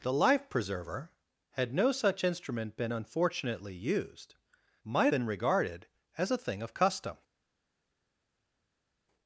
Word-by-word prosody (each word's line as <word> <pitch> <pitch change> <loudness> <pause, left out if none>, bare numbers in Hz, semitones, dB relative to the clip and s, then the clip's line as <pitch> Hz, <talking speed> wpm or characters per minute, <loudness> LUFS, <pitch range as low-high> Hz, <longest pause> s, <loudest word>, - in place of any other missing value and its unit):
The 130 - -1
life 275 - +5
preserver, 100 -8 -4 0.4
had 130 -1 -2
no 245 - +5
such 200 -8 +1
instrument 120 -12 -2
been 120 0 -2
unfortunately 115 - -2
used, 90 - -3 0.5
might 115 +6 +4
been 135 -5 +2
regarded 105 -4 0 0.3
as 180 +7 0
a 255 - +3
thing 115 - -5
of 115 - -8
custom." 190 +1 +1
130 Hz, 115 wpm, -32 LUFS, 110-185 Hz, 0.5 s, life